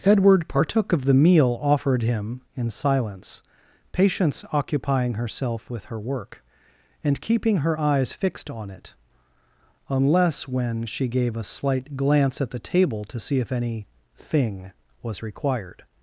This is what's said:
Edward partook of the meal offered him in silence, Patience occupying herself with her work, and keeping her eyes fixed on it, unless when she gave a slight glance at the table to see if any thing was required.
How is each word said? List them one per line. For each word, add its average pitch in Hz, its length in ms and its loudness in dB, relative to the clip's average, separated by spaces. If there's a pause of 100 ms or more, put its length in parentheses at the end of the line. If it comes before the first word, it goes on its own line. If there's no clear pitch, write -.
Edward 190 440 6
partook 160 460 0
of 135 120 -2
the 135 80 4
meal 135 480 6
offered 139 400 2
him 113 400 -2 (140)
in 120 160 -2
silence, 117 720 -4 (480)
Patience 185 600 2
occupying 135 640 -2
herself 117 540 -6
with 117 160 -8
her 113 140 -8
work, 117 440 -8 (600)
and 143 180 0
keeping 220 360 0
her 156 220 0
eyes 143 360 2
fixed - 380 -4
on 110 200 -8
it, - 240 -18 (920)
unless 147 580 2
when 120 380 -2
she 127 220 -4
gave 120 280 0
a 113 80 -6
slight 135 540 -4
glance 139 440 2
at 131 100 -2
the 120 80 -6
table 139 460 0
to 117 140 -8
see 131 200 -2
if 120 120 -4
any 120 360 -4 (280)
thing 101 560 -2 (300)
was 113 220 -6
required. 110 600 -4 (200)